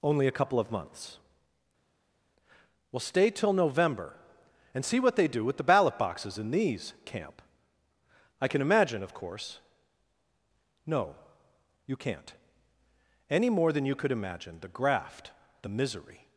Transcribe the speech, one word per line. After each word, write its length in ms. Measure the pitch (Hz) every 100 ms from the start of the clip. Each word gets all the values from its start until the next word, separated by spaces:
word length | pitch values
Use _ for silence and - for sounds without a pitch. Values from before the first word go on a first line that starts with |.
"Only 240 | 143 147 135
a 40 |
couple 280 | - 139 123
of 120 | 110
months." 480 | 107 73 - - - _ _ _ _ _ _ _ _ _ _ _ _ _ - _ _ _
"Well, 80 | 127
stay 300 | - 185 208
till 240 | 208 214
November, 640 | 190 160 135 170 110 73 - - - _ _ _
and 120 | 131
see 140 | - 240
what 160 | 254
they 120 | 240 160
do 160 | 117
with 140 | 113 -
the 60 |
ballot 340 | 139 196 170 -
boxes 400 | 101 - 101 95
in 140 | 110
these 420 | 165 208 98 - -
camp!" 360 | - 101 73 - _ _ _ _ _ _ _ _ _ _
"I 80 |
can 160 | 135 151
imagine, 420 | 139 220 165 113
of 100 | 95
course" 480 | - 90 101 - - _ _ _ _ _ _ _ _ _ _ _ _
"No, 300 | 156 151 82 - - _ _ _ _ _
you 100 | -
can't. 380 | 131 131 78 - - _ _ _ _ _ _ _ _ _
Any 200 | 151 240
more 220 | 196 165
than 140 | 147
you 100 | 135
could 160 | 135 139
imagine 480 | 120 95 87 - 82
the 80 | 90
graft 640 | 104 139 120 - - - - _ _
the 80 | -
misery!" 580 | 107 135 104 - - _